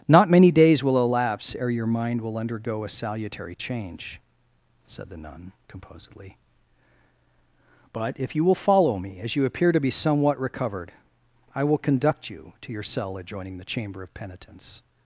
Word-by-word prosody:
"Not 170 Hz, +5 st, +8 dB
many 180 Hz, 0 st, +9 dB
days 160 Hz, -4 st, +6 dB
will 130 Hz, -1 st, +2 dB
elapse 120 Hz, -3 st, 0 dB
ere 125 Hz, -, -4 dB
your 120 Hz, -1 st, -3 dB
mind 115 Hz, +1 st, -2 dB
will 110 Hz, 0 st, -7 dB
undergo 110 Hz, -1 st, -6 dB
a 105 Hz, -, -8 dB
salutary 105 Hz, -5 st, -6 dB
change," 105 Hz, -3 st, -9 dB, 0.6 s
said -, -, -9 dB
the -, -, -16 dB
nun, 80 Hz, +4 st, -17 dB, 0.2 s
composedly. 100 Hz, -3 st, -18 dB, 1.5 s
"But 115 Hz, +4 st, -6 dB
if 130 Hz, +3 st, -6 dB
you 155 Hz, -, +1 dB
will 185 Hz, +2 st, +4 dB
follow 185 Hz, -, +3 dB
me 95 Hz, 0 st, -11 dB
as 115 Hz, +3 st, -5 dB
you 140 Hz, -2 st, +1 dB
appear 175 Hz, +7 st, +2 dB
to 160 Hz, -4 st, +1 dB
be 130 Hz, -, +1 dB
somewhat 145 Hz, -2 st, +1 dB
recovered 115 Hz, -9 st, -6 dB, 0.6 s
I 135 Hz, -, -3 dB
will 150 Hz, +1 st, +2 dB
conduct 145 Hz, +1 st, -1 dB
you -, -, -17 dB
to -, -, -11 dB
your 105 Hz, -, -8 dB
cell 95 Hz, -2 st, -4 dB
adjoining 95 Hz, 0 st, -12 dB
the 90 Hz, -, -10 dB
Chamber 100 Hz, -6 st, -7 dB
of 90 Hz, -, -16 dB
Penitence." 95 Hz, -1 st, -14 dB
115 Hz, 165 wpm, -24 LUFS, 100-140 Hz, 1.5 s, many